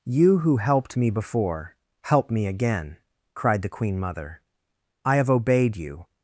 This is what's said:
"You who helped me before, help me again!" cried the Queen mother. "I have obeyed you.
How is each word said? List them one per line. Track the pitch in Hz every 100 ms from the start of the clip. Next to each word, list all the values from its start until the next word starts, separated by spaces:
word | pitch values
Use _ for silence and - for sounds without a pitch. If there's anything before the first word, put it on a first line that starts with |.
"You | - 127 180 190
who | 160 131
helped | 117 139 - 123
me | 120
before, | 107 101 120 95 80 80 _ _ _
help | - 147 -
me | 110 101
again!" | 98 120 101 76 78 _ _ _
cried | - 123 107
the | 95
Queen | - 110 92
mother. | 92 82 76 85 _ _ _ _ _ _
"I | 131 139
have | 131
obeyed | 127 117 127 123 98
you. | 76 73 - _